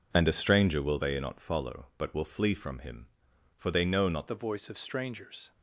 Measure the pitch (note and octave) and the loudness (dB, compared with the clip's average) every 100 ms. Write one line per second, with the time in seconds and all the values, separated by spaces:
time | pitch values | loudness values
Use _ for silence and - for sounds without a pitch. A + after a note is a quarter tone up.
0 | _ F2 D#2+ - - G2+ G2 D2+ C#2+ D2 | _ 4 4 4 6 6 6 2 0 0
1 | C#2+ C#2 C2+ - - E2 B1+ - - _ | -2 -2 -6 -10 -4 -4 -4 -12 -18 _
2 | D#2 D2+ D#2 - G#2+ F#2 D2+ C2+ C2+ A#1 | -6 -4 -6 0 0 0 -6 -10 -12 -14
3 | A#1+ _ _ _ _ _ F#2 F2 F2 F#2+ | -18 _ _ _ _ _ 0 2 4 4
4 | F#2+ D#2 - A#2+ A2+ G#2 - G#2+ - C3+ | 2 0 -4 -6 -4 -6 -6 -8 -6 -6
5 | C3 A2 G2 - - _ | -6 -10 -14 -16 -16 _